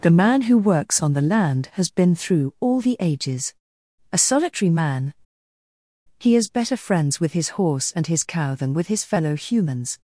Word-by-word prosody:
The 170 Hz, -, +4 dB
man 210 Hz, +11 st, +5 dB
who 245 Hz, -1 st, +4 dB
works 195 Hz, -8 st, +2 dB
on 150 Hz, -2 st, +1 dB
the 140 Hz, -, -1 dB
land 145 Hz, -6 st, +1 dB
has 185 Hz, -4 st, -2 dB
been 180 Hz, -2 st, +3 dB
through 160 Hz, -5 st, -1 dB
all 250 Hz, +2 st, +1 dB
the 250 Hz, -1 st, 0 dB
ages 140 Hz, -7 st, -3 dB, 0.6 s
a -, -, -3 dB
solitary 265 Hz, -, +3 dB
man. 145 Hz, -4 st, -1 dB, 1.1 s
He 240 Hz, -1 st, +3 dB
is 230 Hz, -4 st, +3 dB
better 245 Hz, +3 st, -2 dB
friends 165 Hz, -8 st, -1 dB
with 165 Hz, -3 st, -1 dB
his 165 Hz, -3 st, -1 dB
horse 155 Hz, -9 st, -1 dB
and 160 Hz, -2 st, -2 dB
his 165 Hz, -3 st, 0 dB
cow 145 Hz, -6 st, -4 dB
than 135 Hz, 0 st, -4 dB
with 175 Hz, +3 st, -2 dB
his 215 Hz, -1 st, -1 dB
fellow 155 Hz, -7 st, -1 dB
humans. 145 Hz, -, -3 dB
170 Hz, 185 wpm, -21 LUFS, 145-215 Hz, 1.1 s, man